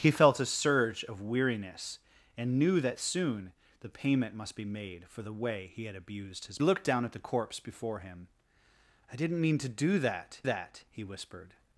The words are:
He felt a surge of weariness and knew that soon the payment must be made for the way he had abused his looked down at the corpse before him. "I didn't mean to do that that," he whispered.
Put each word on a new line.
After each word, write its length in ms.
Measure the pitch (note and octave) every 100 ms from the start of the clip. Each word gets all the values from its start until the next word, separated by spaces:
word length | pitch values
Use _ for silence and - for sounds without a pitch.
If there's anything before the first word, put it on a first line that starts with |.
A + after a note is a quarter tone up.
He 80 | D#3
felt 300 | D3 D3+ B2+
a 80 | B2+
surge 560 | - D3+ C#3 A2+ G#2
of 180 | - G2
weariness 760 | G#2 B2 C3 A2 F#2+ F2 - - _ _ _
and 220 | - A#2+ B2+
knew 240 | D#3+ F3+
that 180 | C3 -
soon 540 | - F3+ E3+ G#2+ F#2 _ _ _
the 80 | G#2+
payment 440 | - C#3 C3+ A2+
must 220 | G#2+ G#2
be 100 | -
made 420 | G2+ G#2 G2+ F2 E2+
for 140 | -
the 100 | G#2+
way 400 | G#2+ A#2+ G#2 F#2+
he 100 | -
had 100 | A2
abused 500 | F#2+ F2 G2+ G2 F#2
his 120 | - G2+
looked 220 | D3+ F#3+
down 220 | - B2
at 80 | A#2+
the 60 | A2+
corpse 420 | - B2+ A2 -
before 380 | - - A2+ G#2+
him. 300 | F#2 F2+ F2+ _ _ _ _ _ _ _ _
"I 40 | B2
didn't 260 | E3 E3+
mean 160 | D#3+ D3+
to 100 | C3+
do 300 | A2 D3+ G3
that 420 | B2+ F2+ - -
that," 400 | C3 G2+ F2 - _
he 140 | -
whispered. 480 | G2 G2 - F2+ F2+ _ _